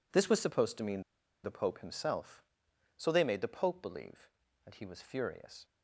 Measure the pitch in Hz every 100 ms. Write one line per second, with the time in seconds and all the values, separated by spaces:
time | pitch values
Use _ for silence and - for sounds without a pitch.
0 | _ 185 196 214 175 139 110 - 107 98
1 | 95 _ _ _ 104 - 98 - 95 -
2 | 156 95 - - _ _ _ _ _ _
3 | - 165 147 101 - - 185 180 92 87
4 | 50 - - _ _ _ - 95 98 90
5 | - 131 110 - - - - _